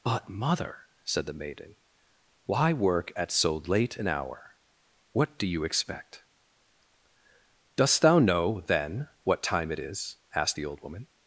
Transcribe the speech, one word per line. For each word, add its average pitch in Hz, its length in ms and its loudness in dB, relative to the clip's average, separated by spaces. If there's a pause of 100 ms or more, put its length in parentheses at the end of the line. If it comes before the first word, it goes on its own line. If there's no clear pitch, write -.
"But, - 260 -2
mother," 127 540 -4 (200)
said - 240 -4
the 76 140 -10
maiden, 73 340 -12 (720)
"why 147 280 2
work 92 420 2
at 87 140 -4
so 80 280 2
late 98 400 0
an 101 100 -4
hour? 67 480 -6 (560)
What 139 260 -2
do - 80 -2
you 85 180 -2
expect?" - 600 -6 (1500)
"Dost - 260 4
thou 165 160 8
know 92 440 4
then 85 480 -2 (140)
what 95 200 0
time 82 280 -2
it 76 80 -4
is?" 71 380 -10 (160)
asked - 240 -2
the 73 100 -6
old 73 160 -10
woman. 87 260 -14 (180)